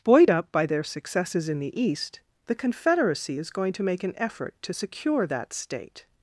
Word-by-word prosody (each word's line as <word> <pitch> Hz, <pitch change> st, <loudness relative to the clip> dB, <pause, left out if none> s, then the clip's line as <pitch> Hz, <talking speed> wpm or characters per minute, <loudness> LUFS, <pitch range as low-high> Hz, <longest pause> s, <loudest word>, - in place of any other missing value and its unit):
Buoyed 265 Hz, +9 st, +10 dB
up 170 Hz, -2 st, +3 dB
by 155 Hz, -2 st, +4 dB
their 155 Hz, -1 st, 0 dB
successes 165 Hz, +2 st, -2 dB
in 150 Hz, -2 st, -1 dB
the 140 Hz, -, -6 dB
east 445 Hz, -, -1 dB, 0.3 s
the 235 Hz, -, 0 dB
Confederacy 245 Hz, -, +1 dB
is 160 Hz, +1 st, -6 dB
going 190 Hz, -1 st, -1 dB
to 200 Hz, +2 st, -5 dB
make 185 Hz, 0 st, -1 dB
an 185 Hz, -, -2 dB
effort 230 Hz, -1 st, -4 dB
to 185 Hz, -, -5 dB
secure 210 Hz, -, -1 dB
that 130 Hz, -7 st, -5 dB
state. -, -, -8 dB
190 Hz, 195 wpm, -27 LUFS, 155-235 Hz, 0.3 s, Buoyed